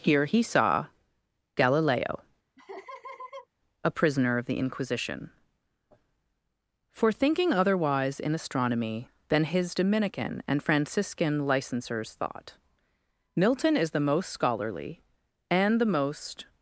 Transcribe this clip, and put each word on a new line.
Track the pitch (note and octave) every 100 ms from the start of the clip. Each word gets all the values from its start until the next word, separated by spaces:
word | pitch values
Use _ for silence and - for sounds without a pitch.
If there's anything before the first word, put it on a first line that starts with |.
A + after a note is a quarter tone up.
Here | - D3
he | D3 A3+
saw | A3+ C#3 A2 D2 D#3 _ _ _ _ _ _ -
Galileo, | B2+ D3 D#3 B2 - - _ _ _ _ - F#4+ - C5+ C5+ - C5 C5+ - _ _ _
a | E3+
prisoner | - D#3+ C3+ B2 A#2+
of |
the | B2 C3
Inquisition | C3 - C3 A#2+ - C2+ - _ _ _ _ _ _ _ _ _ _ _ _ _ _ _ _
"for | - A3+
thinking | G#3+ C#4 D#4+ F4+
otherwise | C#4 G3 F#3+ D3+ C#3 C3+ C#3+
in | D3+
astronomy | D#3+ - C3+ B2 A#2 A2+ A2 A#2+ _ _
than | D#3
his | D3+ F3+ F3
Dominican | - F#3 G#3+ G3+ - A2+ - -
and | C#3+
Franciscan | - D3+ D3 - G3 - D#3+ D3
licensers | C#3 C3+ - B2 - A#2 A2
thought." | - - - - - _ _ _ _ _ _ _
Milton | - G3 C4 D#4+ D4+
is | D#3+
the | D3+ C#3+
most | D3+ -
scholarly | - C3 A2+ A2 E2+ D#2 E3+ _ _ _ _ _
and | F3+ G3+ A3+
the | A3+
most | D#3 C#3 D3+ - - - _